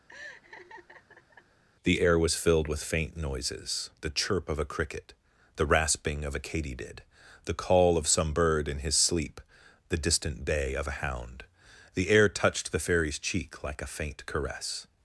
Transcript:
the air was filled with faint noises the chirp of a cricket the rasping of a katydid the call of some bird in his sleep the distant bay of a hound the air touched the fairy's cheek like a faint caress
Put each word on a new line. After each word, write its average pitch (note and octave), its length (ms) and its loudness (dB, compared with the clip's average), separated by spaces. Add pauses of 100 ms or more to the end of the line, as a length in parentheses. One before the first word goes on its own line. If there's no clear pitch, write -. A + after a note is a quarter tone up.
(1800)
the F2 160 4
air E2+ 180 6
was D#2+ 160 2
filled D#2+ 320 2
with D2+ 160 -4
faint D#2+ 320 -4
noises - 760 -6 (100)
the D#2+ 80 -6
chirp D#2+ 420 -2
of D#2 100 -2
a D2 60 0
cricket - 480 -6 (440)
the D#2 100 2
rasping D#2 580 2
of C#2+ 100 -4
a C#2+ 40 -2
katydid - 640 -8 (440)
the - 80 -4
call F2+ 460 6
of D2+ 80 -2
some D#2+ 260 2
bird D#2+ 340 2
in C#2+ 120 -6
his D#2 180 0
sleep - 420 0 (500)
the F2+ 80 0
distant D2+ 460 -2
bay C#2 300 0
of C#2 140 -4
a C#2 120 -8
hound B1 460 -8 (480)
the F2+ 160 -2
air G#2+ 200 8
touched - 420 0
the F#2+ 80 -2
fairy's E2 400 0
cheek - 440 -4
like C#2+ 200 -8
a D2+ 100 -10
faint - 340 -8
caress - 600 -6 (160)